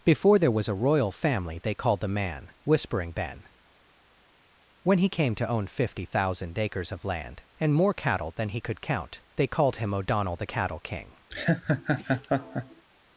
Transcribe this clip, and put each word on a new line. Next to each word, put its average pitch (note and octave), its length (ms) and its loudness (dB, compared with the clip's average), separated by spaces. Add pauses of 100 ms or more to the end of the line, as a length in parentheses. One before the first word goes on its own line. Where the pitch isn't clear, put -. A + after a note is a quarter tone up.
Before G3 360 6
there D#3 120 6
was G#2+ 160 2
a A2 60 -2
royal A#2+ 380 2
family F2+ 500 -2
they G#2+ 140 -2
called G#2+ 260 2
the G#2 60 -2
man F#2+ 440 -4 (120)
"Whispering G#2 480 0
Ben." E2 360 -8 (1300)
When F#3+ 160 4
he F#3 120 4
came A#2+ 260 0
to A#2+ 120 -2
own G#2+ 200 0
fifty G#2+ 380 -4
thousand F#2 520 -2
acres G2+ 340 -2
of F#2+ 140 -10
land E2+ 380 -6 (160)
and D3+ 160 4
more F#3 180 4
cattle G2+ 420 -2
than A2 140 -4
he A#2 120 -6
could - 200 -6
count, - 400 -6 (140)
they C#3+ 100 2
called C3+ 300 2
him G#2 180 -2
O'Donnell G2 440 0
"the G#2 100 -6
Cattle F2+ 340 -2
King." - 380 -12 (2000)